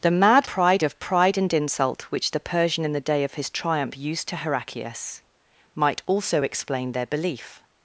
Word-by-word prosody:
The 170 - +4
mad 215 +10 +6
pride 180 -4 +3
of 150 - -1
pride 185 +2 +3
and 190 -3 0
insult 145 -4 -1
which - - 0
the 150 - -3
Persian 170 0 0
in 155 - -1
the 145 - -1
day 145 0 0
of 140 - -4
his 145 -3 -4
triumph 150 -6 -2
used 150 +4 -4
to - - -5
Heraclius - - -6 0.5
might 150 -2 +1
also 195 -6 +1
explain 130 -2 -3
their 125 0 -3
belief. 150 -3 -5
155 Hz, 185 wpm, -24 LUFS, 140-180 Hz, 0.5 s, mad